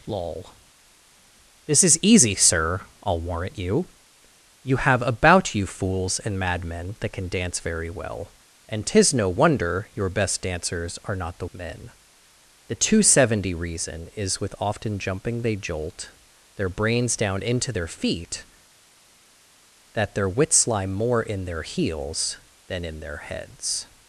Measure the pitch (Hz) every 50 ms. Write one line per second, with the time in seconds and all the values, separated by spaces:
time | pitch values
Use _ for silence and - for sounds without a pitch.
0 | _ - 113 95 87 82 80 85 - - - - _ _ _ _ _ _ _ _
1 | _ _ _ _ _ _ _ _ _ _ _ _ _ - 151 - - 175 - -
2 | - 202 240 208 127 107 92 - - - 92 82 80 80 90 101 - - - -
3 | - 101 90 82 80 87 87 85 90 - - - 90 90 104 147 185 - _ _
4 | _ _ _ _ _ _ _ _ _ _ _ _ _ 131 135 120 - 143 131 123
5 | 120 - 117 - - 156 180 190 185 - - 107 98 - - - 98 92 95 95
6 | 92 92 - - - 110 98 95 92 90 90 90 87 82 82 85 85 92 110 -
7 | - 110 - - 95 87 - 92 90 87 - - - - 82 82 82 82 82 -
8 | - - 57 57 - - _ _ _ _ _ _ _ - 110 107 101 - - 214
9 | 202 - 147 120 101 95 87 95 147 175 147 104 87 85 87 92 95 - - 110
10 | 98 92 87 107 98 - - - - 95 90 87 - - 92 85 85 85 - -
11 | - - 104 95 87 85 - - - 87 - 92 87 80 78 - - 120 - _
12 | _ _ _ _ _ _ _ _ _ _ _ _ _ - 120 - - - 214 220
13 | 202 - - 151 131 110 113 104 90 95 87 82 85 85 82 82 - 80 80 80
14 | 85 - - 110 101 92 - - 104 98 - - 104 101 104 - - 113 104 95
15 | - 98 95 98 - 120 117 117 117 117 110 101 - - 87 76 78 82 - -
16 | - - - _ _ _ _ _ _ _ _ - 101 92 90 - 107 110 117 120
17 | 123 117 - - 113 98 95 98 95 113 123 123 - - 113 90 85 80 - -
18 | - 247 175 85 85 - - - - - - _ _ _ _ _ _ _ _ _
19 | _ _ _ _ _ _ _ _ _ _ _ _ _ _ _ _ _ _ _ 113
20 | 104 - - 110 98 95 90 117 156 - - - - 127 113 101 95 98 98 98
21 | 113 123 123 117 110 - 107 95 92 90 85 80 73 - - 185 165 101 80 76
22 | 67 73 - - - - - - - _ _ _ _ - 98 90 85 82 80 78
23 | 78 76 73 - - - - - 87 - 123 - - - - - - - - _
24 | _